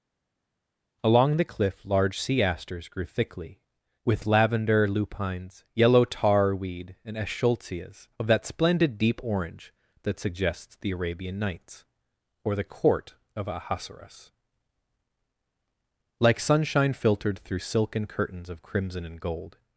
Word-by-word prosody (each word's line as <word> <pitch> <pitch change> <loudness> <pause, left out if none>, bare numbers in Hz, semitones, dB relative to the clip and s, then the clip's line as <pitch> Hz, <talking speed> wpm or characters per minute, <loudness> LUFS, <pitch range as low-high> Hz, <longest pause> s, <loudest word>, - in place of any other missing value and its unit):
Along 125 +7 +6
the 175 - +3
cliff 100 - -3
large 95 0 +1
sea 130 -1 +2
asters 90 -1 -3
grew - - -6
thickly, - - -6 0.4
with 105 -2 0
lavender 110 0 +4
lupines, 95 -2 -4
yellow 120 +2 +7
tar 100 -4 +3
weed, 95 -1 -8
and 110 -1 -9
eschscholtzias 105 -4 -3
of 120 - -4
that 110 -2 +4
splendid 165 -7 +2
deep 110 +2 +1
orange 100 -8 -5 0.3
that - - -3
suggests 90 -4 -4
the 100 - -5
Arabian 90 +1 -5
Nights, 100 -5 -7 0.6
or 105 -1 -1
the 100 - -2
court - - 0 0.2
of - - -6
Ahasuerus; - - -8 1.9
like 115 -1 +5
sunshine 145 -2 +3
filtered 105 -3 +1
through 90 -2 -6
silken 110 0 -1
curtains 90 -1 -5
of 80 -2 -12
crimson 95 -4 -4
and 85 0 -13
gold. 85 -2 -7
100 Hz, 125 wpm, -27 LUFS, 95-115 Hz, 1.9 s, yellow